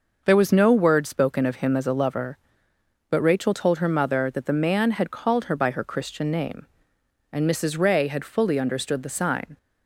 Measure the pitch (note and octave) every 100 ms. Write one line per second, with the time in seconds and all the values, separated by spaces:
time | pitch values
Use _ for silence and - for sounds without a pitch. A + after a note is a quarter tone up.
0 | _ _ - G3 G3 F#3+ G#3 A#3+ E3+ D#3
1 | D3 - C3+ - B2+ B2 C3+ C3+ C3 C3
2 | C3+ B2 B2+ C3 _ _ _ _ _ _
3 | _ D#3+ D#3 F#3+ - G3+ F3+ E3 E3+ D#3
4 | C#3 C3 C3 C3 C3 D3 D#3+ G3 A3+ G#3+
5 | F#3 - A3+ A#3+ - D3 C3 A#2+ A2+ -
6 | - - D3+ E3 C#3 - - _ _ _
7 | _ _ _ D3 D#3 D#3 D#3+ D#3 F#3+ F3
8 | C#3+ D3 - - A3 C#3 C3 B2+ - C#3+
9 | C3 - F3+ C3 - D3+ _ _